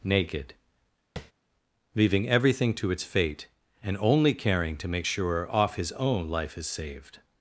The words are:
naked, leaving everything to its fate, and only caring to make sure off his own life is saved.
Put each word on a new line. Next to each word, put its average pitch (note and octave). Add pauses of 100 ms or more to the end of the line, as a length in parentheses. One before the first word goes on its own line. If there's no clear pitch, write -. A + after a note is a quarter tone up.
naked, F2 (1400)
leaving G#2
everything B2
to G2+
its E2+
fate, D#2+ (340)
and G2
only C#3
caring F2
to -
make F2
sure F2
off G#2+
his F2
own A2+
life D#2+
is -
saved. C#2+ (200)